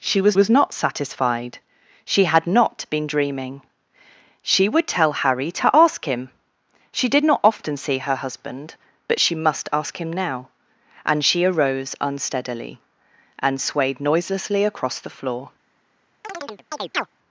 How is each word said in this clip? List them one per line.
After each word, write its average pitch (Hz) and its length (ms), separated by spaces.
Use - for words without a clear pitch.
She - 160
was 202 160
was 202 160
not 240 280
satisfied. 123 800
She 196 200
had 160 200
not 208 460
been 151 160
dreaming. 139 560
She - 260
would 302 180
tell 156 280
Harry 135 380
to - 220
ask 320 320
him 127 220
she - 160
did 277 160
not 311 180
often 156 360
see 135 220
her 135 160
husband, 131 600
but 156 140
she - 120
must 160 380
ask 151 300
him 165 100
now 147 380
and 151 180
she 175 220
arose 135 560
unsteadily 127 800
and 135 220
swayed 135 400
noiselessly 190 640
across - 340
the - 160
floor. 127 360